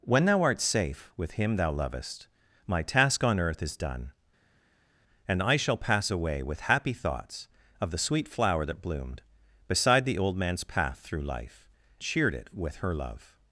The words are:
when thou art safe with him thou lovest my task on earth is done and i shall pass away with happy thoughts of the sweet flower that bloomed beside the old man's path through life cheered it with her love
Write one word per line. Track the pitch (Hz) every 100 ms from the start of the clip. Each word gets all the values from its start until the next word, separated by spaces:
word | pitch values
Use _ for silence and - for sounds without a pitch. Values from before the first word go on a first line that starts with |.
when | - -
thou | 185 202
art | 160 113
safe | - 117 80 67 -
with | - 82
him | - 107 104
thou | 82
lovest | 73 67 64 - - - _ _ _
my | - 87
task | 80 131 139 -
on | 123 98
earth | 85 80
is | 76
done | - 78 62 65 _ _ _ _ _ _ _ _ _ _ _ -
and | 92
i | 95 143
shall | - 117
pass | - 104 -
away | 90 82 71
with | 65 76
happy | - 135 -
thoughts | 117 80 62 - - - _ _ _
of | 90
the | 85
sweet | - 156 -
flower | - 107 82 76
that | 73
bloomed | 90 76 64 67 - _ _ _ -
beside | - 131 127
the | 131 90
old | 95 92
man's | 90 87
path | - - 71 -
through | - 80
life | 71 62 58 - - _ _ _
cheered | - 160 139
it | 67 -
with | - 80 -
her | 95
love | 80 64 55 - _ _